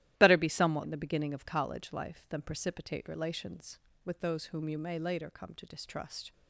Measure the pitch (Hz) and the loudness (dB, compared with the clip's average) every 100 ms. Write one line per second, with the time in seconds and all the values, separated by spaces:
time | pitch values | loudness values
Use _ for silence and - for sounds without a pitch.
0 | _ _ 196 180 160 - 170 151 147 156 | _ _ 10 10 6 4 4 4 -2 -6
1 | 147 156 147 139 - 160 135 - - - | -2 0 0 -4 -2 -2 -2 -4 -6 -6
2 | - 170 - 151 - 151 185 - - 151 | -6 -10 -8 -6 -6 -4 -4 -4 -8 -8
3 | - 156 160 165 196 175 - - - - | -6 -6 -4 -6 -8 -12 -14 -18 -20 -14
4 | - 170 175 160 - 160 156 151 165 170 | -10 -4 -2 -2 -4 -6 -4 -4 -4 -4
5 | 170 175 147 - - 165 - 156 - - | -2 -2 -6 -12 -14 -14 -14 -14 -10 -10
6 | - - - _ | -8 -12 -12 _